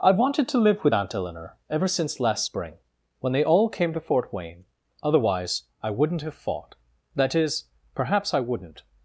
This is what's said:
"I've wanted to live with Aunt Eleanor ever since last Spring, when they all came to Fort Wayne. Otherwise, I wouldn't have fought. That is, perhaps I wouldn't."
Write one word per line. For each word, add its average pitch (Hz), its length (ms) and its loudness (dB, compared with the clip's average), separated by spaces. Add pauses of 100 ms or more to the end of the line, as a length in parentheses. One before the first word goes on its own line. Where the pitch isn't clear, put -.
"I've 185 140 6
wanted 269 300 2
to - 100 0
live 208 260 4
with 117 120 4
Aunt 101 200 0
Eleanor 85 440 -8 (120)
ever 160 200 -2
since 156 320 -4
last 113 240 0
Spring, 85 320 -6 (460)
when 131 120 -2
they 135 100 2
all 190 280 4
came 170 240 -2
to 165 60 -4
Fort 131 300 0
Wayne. 87 340 -10 (380)
Otherwise, 101 680 0 (120)
I 110 80 -4
wouldn't 139 300 0
have 151 140 -10
fought. - 400 -8 (400)
That 135 200 0
is, 160 360 0 (240)
perhaps 165 400 -2
I 147 60 2
wouldn't." 117 420 -6 (220)